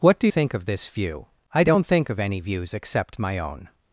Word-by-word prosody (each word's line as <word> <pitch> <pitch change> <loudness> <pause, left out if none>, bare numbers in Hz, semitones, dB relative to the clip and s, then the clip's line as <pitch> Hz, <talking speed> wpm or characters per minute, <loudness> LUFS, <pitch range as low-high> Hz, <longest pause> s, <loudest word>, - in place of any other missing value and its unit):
"What 185 +3 +8
do 225 - +3
think 155 - +2
of 95 - -5
this 100 -3 -2
view?" 85 -8 -6 0.3
"I 160 +3 +5
don't 170 +2 +5
think 165 -8 +3
of 110 - -5
any 100 -2 -2
views 90 -2 -5
except - - -3
my 95 0 -3
own." 75 -4 -9
105 Hz, 230 wpm, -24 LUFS, -, 0.3 s, What